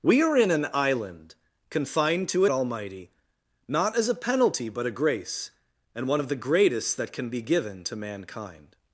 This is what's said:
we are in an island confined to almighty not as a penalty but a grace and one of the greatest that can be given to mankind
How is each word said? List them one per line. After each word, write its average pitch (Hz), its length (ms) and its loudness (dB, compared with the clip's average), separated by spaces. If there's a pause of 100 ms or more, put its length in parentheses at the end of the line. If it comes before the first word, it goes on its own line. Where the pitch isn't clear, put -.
we 240 200 6
are 311 120 2
in 226 140 6
an 151 240 2
island 107 640 -2 (340)
confined 160 600 0
to 185 200 4
almighty 110 640 -4 (540)
not 185 320 0
as 226 120 2
a 233 40 0
penalty 240 540 2
but 120 180 -4
a 120 60 0
grace 120 600 -2 (440)
and 123 100 -4
one 147 140 2
of 139 120 -2
the 139 60 0
greatest 131 640 2
that 117 160 -6
can 127 160 -6
be 117 140 -4
given 110 400 -2
to - 120 -8
mankind 98 800 -10 (180)